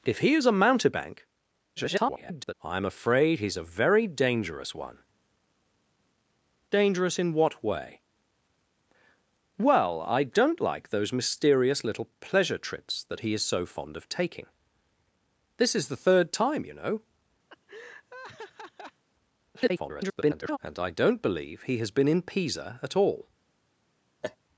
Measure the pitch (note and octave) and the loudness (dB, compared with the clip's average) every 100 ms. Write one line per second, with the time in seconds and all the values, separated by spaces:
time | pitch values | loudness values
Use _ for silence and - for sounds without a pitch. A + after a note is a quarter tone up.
0 | - - G3+ D#4 B3 G3 G#3+ C4 C#3 - | 0 2 4 4 4 6 4 4 2 0
1 | C#2+ - _ _ _ _ _ - - F3+ | -10 -16 _ _ _ _ _ -8 -4 0
2 | B3 - - D#3+ - - D#2 F2+ G2 - | -2 -2 -12 -12 -12 -12 -6 -2 -2 -2
3 | A#2 B2+ D#3 D#3+ G2+ F2+ E2 E2+ C#3 G#3 | 2 4 4 2 -2 -4 -8 0 4 4
4 | A3+ C#3 B2+ A#2+ F2+ C#2+ C2 D#2+ C2 A#1+ | 0 0 2 2 -2 -8 -12 -10 -12 -14
5 | _ _ _ _ _ _ _ _ _ _ | _ _ _ _ _ _ _ _ _ _
6 | _ _ _ _ _ _ _ G3+ G3+ F3+ | _ _ _ _ _ _ _ 4 4 4
7 | F3+ F3 F3 D#3 D#3 - A2 E2 B1 - | 0 0 0 2 2 2 -4 -4 -6 -18
8 | _ _ _ _ _ _ _ _ _ _ | _ _ _ _ _ _ _ _ _ _
9 | _ _ _ _ _ - B3 A#3+ F#2 E2 | _ _ _ _ _ 0 4 4 2 -2
10 | E2 A#2+ C#3 G3 C#4+ E4 G2 D2 - G#2 | -2 0 2 4 2 2 -2 -2 -4 -2
11 | G#2 B2+ - - D3+ C3+ B2+ C#3 A#2 - | 0 -2 -4 2 4 4 4 0 -4 -6
12 | A2+ _ - F#3+ F3 G2 - - - - | -10 _ -2 0 0 -4 -8 -12 -10 -10
13 | - - A2 G#2+ - F#2 F2+ - D2 D#2 | -8 -6 -2 -2 0 -2 -2 -8 -10 -12
14 | - - F3 - - _ _ _ _ _ | -10 -4 -4 -6 -18 _ _ _ _ _
15 | _ _ _ _ _ _ B3 - C#3+ - | _ _ _ _ _ _ 0 0 -4 0
16 | - F#3 E3+ - A#3+ D4+ - - A#2+ G#3+ | 4 4 4 0 0 -2 -8 -8 -6 -6
17 | _ _ _ _ _ - _ G#4+ A#4+ - | _ _ _ _ _ -20 _ -20 -20 -20
18 | _ B4+ B4+ - G#4+ - G4 - - _ | _ -18 -18 -16 -18 -16 -20 -18 -20 _
19 | _ _ _ _ _ - B3 F#3 C#3+ D2 | _ _ _ _ _ -2 0 0 -6 -6
20 | F#3+ - D3+ - - D4 D#2 D2 F2+ F2 | -8 0 0 0 -6 -6 -6 -4 -4 2
21 | C#3+ A#3+ B2 E2 C#2+ F2+ - B2 A2 - | 2 2 -2 -2 -6 -10 -6 -4 -2 2
22 | C#3 E3+ - G3 D#3+ E2 D2+ A#2+ C#3+ - | 2 2 0 -4 -4 -6 -10 -10 -4 2
23 | F#3+ F2 - _ _ _ _ _ _ _ | 2 0 -12 _ _ _ _ _ _ _
24 | _ _ - _ _ | _ _ -12 _ _